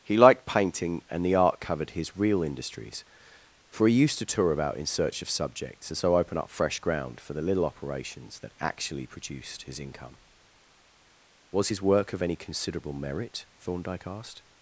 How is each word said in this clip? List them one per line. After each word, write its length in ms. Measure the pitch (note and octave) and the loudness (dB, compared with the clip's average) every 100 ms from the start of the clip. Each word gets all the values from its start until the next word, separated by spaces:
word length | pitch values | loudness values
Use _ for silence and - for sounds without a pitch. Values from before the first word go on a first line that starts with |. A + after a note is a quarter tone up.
He 140 | - G#2+ | 2 10
liked 280 | B2 B2+ | 10 10
painting 580 | - A2 F#2+ - E2+ E2+ - | 2 2 2 0 -4 -4 -4
and 160 | E2 | -2
the 100 | F2+ | 2
art 240 | F#2 F2+ - | 6 4 2
covered 320 | - D#2+ D#2 | -6 -4 -4
his 260 | F2 D#2+ F2+ | -6 -8 -2
real 240 | G#2 G2 | 0 2
industries, 640 | D#2 C2 - - G#1+ - - - - - - _ _ | 0 -4 -8 -10 -12 -14 -16 -20 -20 -20 -20 _ _
for 180 | - A2 | 2 4
he 60 | |
used 260 | A#2 D3 - | 6 4 2
to 60 | |
tour 260 | G#2+ - F2 | -2 2 2
about 260 | D2 D2 B1 | 2 -2 -2
in 80 | |
search 360 | D2+ - D#2 - | -4 0 0 -2
of 80 | - | -2
subjects 600 | - C#2+ - B1+ - - | -2 -2 -4 -12 -12 -8
and 80 | - | 0
so 200 | F2+ F2 | 4 4
open 200 | E2+ E2 | 2 -4
up 120 | - | -6
fresh 300 | - D#2 - | -2 -2 0
ground 400 | F2 D#2 C2 A#1 | -2 -2 -4 -12
for 140 | - | -10
the 80 | D2 | -4
little 240 | E2 F#2+ | 0 2
operations 760 | D#2 - C#2+ C#2 B1+ - A1+ - | 0 -2 -8 -8 -8 -14 -16 -14
that 140 | - - | -16 -6
actually 460 | D2 - - C#2+ | -6 -4 -8 -8
produced 580 | C2 - - C#2 - - | -10 -12 -12 -12 -12 -14
his 160 | - C2+ | -12 -12
income." 380 | C#2 - B1 - _ _ _ _ _ _ _ _ _ _ _ _ _ | -12 -14 -18 -20 _ _ _ _ _ _ _ _ _ _ _ _ _
"Was 180 | A2+ G2 | 0 0
his 160 | G2 | 2
work 300 | G2 G2+ G2 | 4 4 2
of 100 | F#2 | -2
any 140 | F2 E2 | -2 -2
considerable 560 | - E2 - E2 D2+ | -6 -6 -4 -6 -6
merit?" 540 | C#2 C#2 D2+ A#2 - - _ | -6 -6 -6 -8 -12 -16 _
Thorndyke 480 | - F2+ F2+ F2+ F2+ | -6 -6 -6 -8 -10
asked. 380 | G2+ A#2 - _ _ | -12 -14 -18 _ _